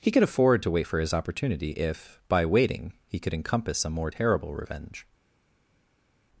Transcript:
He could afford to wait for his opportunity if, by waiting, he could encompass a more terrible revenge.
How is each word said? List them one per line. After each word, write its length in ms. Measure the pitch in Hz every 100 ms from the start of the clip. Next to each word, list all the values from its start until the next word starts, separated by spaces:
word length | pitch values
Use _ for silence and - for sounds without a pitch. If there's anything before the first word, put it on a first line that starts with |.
He 80 | -
could 140 | 269
afford 400 | 214 - 131 120
to 80 | -
wait 180 | 85 80
for 100 | 82
his 140 | 80
opportunity 600 | 82 - - 139 73 76
if, 500 | - 80 78 - - _
by 160 | 92 82
waiting, 480 | 107 127 - 80 - _
he 140 | -
could 140 | -
encompass 500 | 80 78 117 113 85
a 60 | 80
more 200 | 82 80
terrible 460 | - 117 92 78
revenge. 540 | 71 - 69 67 - - _ _ _ _ _ _ _ _ _ _ _ _ _